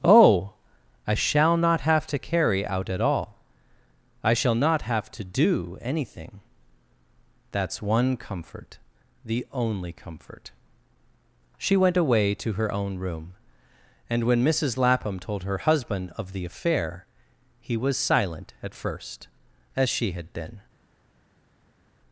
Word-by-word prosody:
"Oh, 170 - +8 0.5
I 105 - +1
shall 155 +9 +4
not 170 -1 +3
have 155 +2 +2
to 140 - -2
carry 120 -14 +1
out 95 -2 -3
at 95 - -2
all. - - 0 0.8
I 110 - +4
shall 120 0 +2
not 155 +5 +2
have 110 -2 -2
to - - -9
do 90 -1 0
anything. 115 - -6 1.1
That's - - -3
one 120 +5 +2
comfort 85 -7 -11 0.5
the 115 +2 -3
only 105 -9 -3
comfort." 85 -2 -15 1.1
She 195 - +2
went 185 -1 +4
away 115 - +3
to 110 +2 -4
her 110 +2 -1
own 100 -1 -3
room, 90 -1 -7 0.7
and 120 0 0
when 120 0 +3
Missus 145 -4 +1
Lapham 125 -6 +2
told 95 +1 -6
her 95 0 -3
husband 110 - 0
of 95 -4 -7
the 95 -2 -5
affair, 90 - -2 0.6
he 115 - -3
was 135 +3 0
silent 85 -5 0
at - - -7
first, - - -8 0.5
as 130 -1 +3
she 115 -7 0
had 85 -2 -10
been. 100 +6 -10
110 Hz, 135 wpm, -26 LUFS, 95-135 Hz, 1.1 s, Oh